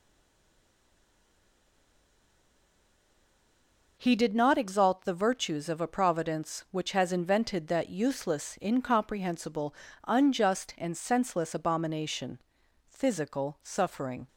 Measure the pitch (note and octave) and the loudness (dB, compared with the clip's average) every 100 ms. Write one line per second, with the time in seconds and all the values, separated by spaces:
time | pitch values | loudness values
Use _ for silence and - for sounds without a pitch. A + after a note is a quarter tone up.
0 | _ _ _ _ _ _ _ _ _ _ | _ _ _ _ _ _ _ _ _ _
1 | _ _ _ _ _ _ _ _ _ _ | _ _ _ _ _ _ _ _ _ _
2 | _ _ _ _ _ _ _ _ _ _ | _ _ _ _ _ _ _ _ _ _
3 | _ _ _ _ _ _ _ _ _ _ | _ _ _ _ _ _ _ _ _ _
4 | B3+ A3+ A#3 A3 B3 D4+ G3 F#3+ F#3+ F#3 | 2 4 4 4 4 4 0 4 4 4
5 | - F3 G#3+ B3+ - D3+ D3 D#3+ E3 - | -4 0 0 0 -4 -4 -4 -4 -4 2
6 | F#3 E3 D#3+ D#3 - - - F#3 F3 G3 | 2 2 -2 -4 -6 -12 -6 -6 -2 0
7 | F3+ F3+ E3+ G3+ A3+ F#3 D#3 E3+ - F3+ | 2 0 2 2 2 -4 -2 -2 -2 0
8 | B3 C4 - D3 - - F#3+ B3 - A3+ | 0 0 -2 -4 -4 -6 0 0 2 0
9 | G#3+ G#3 F#3 E3+ E3 D#3 D3 - - - | 2 -4 -2 -4 -6 -6 -6 -8 -20 -14
10 | - A#3 C#4+ B3 G3 F#3+ - - E3+ E3 | 0 4 4 4 2 2 -6 -8 -6 -6
11 | - B3 B3 F3+ D#3+ E3 E3 E3 D#3+ D#3 | 0 0 2 -2 -2 -2 0 0 -2 -4
12 | D3+ - C3 F3 _ _ _ _ _ - | -4 -6 -8 -10 _ _ _ _ _ -2
13 | C4+ F3+ C#3+ C#3 C#3 - - - F3+ - | 0 0 -4 -4 -6 -8 -8 -2 -2 -2
14 | C3+ B2+ B2+ | -6 -6 -12